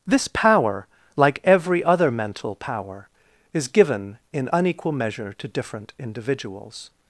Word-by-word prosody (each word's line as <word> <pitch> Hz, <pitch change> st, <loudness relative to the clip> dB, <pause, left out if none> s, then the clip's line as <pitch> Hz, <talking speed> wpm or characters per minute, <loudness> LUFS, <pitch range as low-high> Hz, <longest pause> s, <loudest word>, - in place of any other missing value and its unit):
This 275 Hz, 0 st, +3 dB
power, 110 Hz, -, +3 dB, 0.3 s
like 140 Hz, -1 st, +4 dB
every 180 Hz, -2 st, +4 dB
other 170 Hz, -3 st, +4 dB
mental 105 Hz, -2 st, -6 dB
power, 100 Hz, -2 st, -9 dB, 0.4 s
is 155 Hz, -6 st, -2 dB
given 105 Hz, -, +2 dB, 0.2 s
in 135 Hz, -4 st, -4 dB
unequal 175 Hz, 0 st, 0 dB
measure 110 Hz, -6 st, -5 dB
to -, -, -10 dB
different 110 Hz, -1 st, -9 dB
individuals. 115 Hz, -4 st, -8 dB
130 Hz, 125 wpm, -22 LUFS, 105-175 Hz, 0.4 s, like